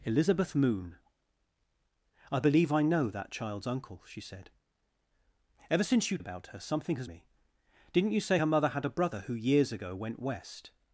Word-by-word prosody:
"Elizabeth 175 - +2
Moon, 105 -11 +1 1.4
I - - +1
believe 150 +1 +5
I 155 0 +4
know 150 -7 +2
that 100 0 -8
child's 105 -2 -7
uncle," 125 -8 -6
she - - -13
said. 95 -1 -14 1.2
"Ever - - +3
since 230 0 +3
you 190 - -1
about 90 - -12
her - - -14
something 155 +1 -3
has 130 -1 -9
me. 85 -3 -18 0.7
Didn't 195 +5 +3
you 215 - +2
say 185 -2 +2
her 155 -3 +3
mother 155 -1 +3
had 140 0 -5
a 140 - -1
brother 175 - -2
who 120 +5 -7
years 130 +3 +3
ago 95 -4 -8
went 110 +4 -8
West?" 135 0 -8
140 Hz, 175 wpm, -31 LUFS, 105-165 Hz, 1.4 s, believe